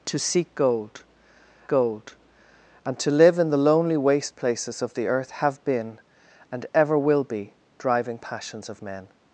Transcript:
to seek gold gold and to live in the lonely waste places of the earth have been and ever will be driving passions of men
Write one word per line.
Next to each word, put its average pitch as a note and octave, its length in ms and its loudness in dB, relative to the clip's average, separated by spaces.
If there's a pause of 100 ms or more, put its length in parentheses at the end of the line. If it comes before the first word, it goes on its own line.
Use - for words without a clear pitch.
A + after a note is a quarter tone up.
to D3+ 140 -4
seek - 360 -2
gold A#2 480 0 (640)
gold A#2 480 -2 (680)
and C3 140 -6
to - 120 -2
live E3 280 6
in E3 120 2
the D3 80 2
lonely D#3+ 380 4
waste C#3 400 0
places A#2+ 460 -4
of A#2+ 120 -6
the A2+ 140 -2
earth B2+ 220 -2
have C#3+ 340 -4
been A2+ 360 -4 (500)
and B2+ 240 -10
ever D3+ 240 4
will C#3+ 260 2
be G#2+ 300 -8 (240)
driving A#2+ 400 -2
passions - 500 -14
of A2 160 -14
men G2 280 -12 (240)